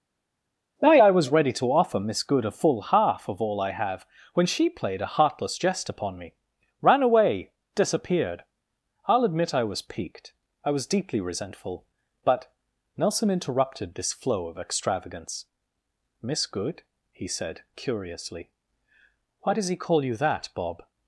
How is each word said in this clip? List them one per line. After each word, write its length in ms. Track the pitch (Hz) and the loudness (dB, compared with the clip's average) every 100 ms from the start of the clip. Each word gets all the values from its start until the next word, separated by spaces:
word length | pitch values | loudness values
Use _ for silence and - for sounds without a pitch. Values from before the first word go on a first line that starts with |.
| _ _ _ _ _ _ _ _ | _ _ _ _ _ _ _ _
Nay, 220 | 277 311 | 6 8
I 100 | 208 | 8
was 200 | 180 131 | 6 4
ready 240 | 156 139 | 2 2
to 180 | 113 123 | 0 2
offer 300 | 147 - 101 | 2 2 -2
Miss 200 | 104 104 | -2 -4
Good 220 | - 139 | 0 0
a 80 | 110 | 0
full 300 | - 165 117 | 0 2 2
half 480 | - 202 196 - - | 2 4 4 -2 -6
of 100 | 98 | -4
all 220 | 110 101 | -4 -2
I 100 | 98 | -4
have, 340 | 98 104 95 - _ - | -2 -4 -6 -12 _ -2
when 120 | - 180 | 0 2
she 240 | - 339 | 2 0
played 320 | - 107 95 | 0 -4 -4
a 40 | 98 | -4
heartless 520 | - 151 - 101 - | 2 2 2 -8 -2
jest 320 | 180 185 - | -2 -2 -8
upon 300 | - 98 92 | -6 -8 -8
me. 160 | 87 _ _ _ _ _ | -16 _ _ _ _ _
Ran 200 | 160 262 | 4 4
away! 500 | 254 226 202 98 - _ _ - | 4 4 4 0 -6 _ _ -2
Disappeared! 680 | 180 165 - 175 101 87 _ _ _ _ _ _ - | 0 -2 -2 -2 -2 -6 _ _ _ _ _ _ 0
I'll 180 | 240 | 2
admit 300 | 233 160 170 | 2 0 0
I 80 | 139 | 0
was 200 | 110 95 | -2 -6
piqued. 520 | - - 90 - - _ _ _ | -10 -10 -10 -12 -20 _ _ _
I 80 | 143 | -4
was 160 | 143 123 | -4 0
deeply 320 | 202 185 117 | -2 -2 -4
resentful, 680 | 90 85 98 - 101 90 _ _ _ _ | -4 -8 -10 -10 -10 -10 _ _ _ _
but" 280 | - 127 - _ _ _ _ - | 0 0 -2 _ _ _ _ -2
Nelson 320 | 180 - 214 | -2 0 0
interrupted 640 | 185 - 127 131 - 90 | 0 0 0 0 -2 -10
this 180 | 90 - | -6 -8
flow 360 | - 135 104 85 | -6 -2 -2 -4
of 100 | 82 | -10
extravagance. 880 | 87 - - 92 90 87 78 - - _ _ _ _ _ _ _ | -8 -4 -2 -2 -6 -14 -12 -14 -14 _ _ _ _ _ _ _
"'Miss 260 | 117 147 - | -8 -6 -6
Good'?" 340 | 101 113 180 _ _ _ | -6 -6 -8 _ _ _
he 160 | _ 95 | _ -8
said, 340 | - 85 - _ - | -6 -8 -10 _ -10
curiously. 760 | - 110 92 82 - 85 - _ _ _ _ _ _ _ _ _ | -6 -6 -8 -12 -12 -14 -14 _ _ _ _ _ _ _ _ _
"Why 120 | - | -2
does 140 | 202 185 | -2 -2
he 80 | 180 | -6
call 280 | - 165 | 0 0
you 120 | 135 110 | 0 0
that, 340 | 147 95 - - | -2 -2 -6 -6
'Bob'?" 260 | 87 85 - _ | -6 -8 -18 _